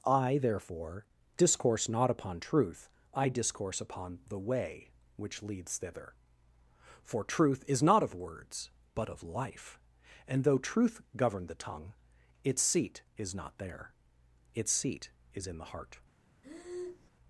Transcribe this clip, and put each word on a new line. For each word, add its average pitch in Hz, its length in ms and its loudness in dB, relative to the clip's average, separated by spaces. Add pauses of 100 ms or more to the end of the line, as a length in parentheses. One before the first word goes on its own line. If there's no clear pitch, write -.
I, 131 340 4
therefore, 92 640 -4 (320)
discourse 131 500 4
not 117 220 4
upon 92 300 -4
Truth, 98 500 2 (240)
I 135 160 2
discourse 107 500 -2
upon 90 400 -8 (100)
the 101 100 -6
Way 110 500 -4 (260)
which 101 280 -8
leads 98 340 -8
thither; 82 380 -10 (880)
For - 200 -2
Truth 139 440 4
is 135 160 4
not 196 180 8
of 127 140 -4
words, - 560 -12 (240)
but 113 140 -2
of - 120 -12
life, 101 560 -8 (480)
And 131 180 0
though 139 140 6
Truth - 460 2 (160)
govern 101 300 2
the 80 60 -10
tongue, 90 380 -10 (520)
its 131 180 0
seat - 400 0 (160)
is 95 160 -6
not 90 240 -10
there, 90 360 -10 (600)
Its - 180 -2
seat - 400 -4 (220)
is 95 120 -8
in 85 120 -8
the 80 180 -12
heart. - 240 -14 (1300)